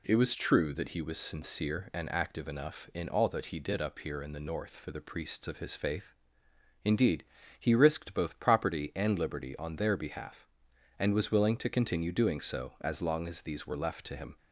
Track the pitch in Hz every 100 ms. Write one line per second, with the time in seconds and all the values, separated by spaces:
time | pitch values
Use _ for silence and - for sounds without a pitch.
0 | - 113 123 - - 117 78 73 - 85
1 | 76 80 - 80 - - 73 80 95 85
2 | 80 87 85 - 76 73 78 - - 85
3 | 85 98 110 82 - 80 73 101 73 -
4 | 78 73 73 73 76 80 - - - -
5 | - 85 76 - - 76 80 - 73 92
6 | - _ _ _ _ _ _ _ 107 107
7 | 123 80 - - - - - 117 147 -
8 | - - 87 - - 110 92 82 73 92
9 | 107 92 80 76 65 - 82 80 107 98
10 | 78 - 104 - _ _ _ _ _ -
11 | 101 101 - 104 107 117 - 127 117 87
12 | 82 87 110 76 - 65 64 - 76 82
13 | 82 82 85 82 - 73 - 73 80 -
14 | - 67 64 - _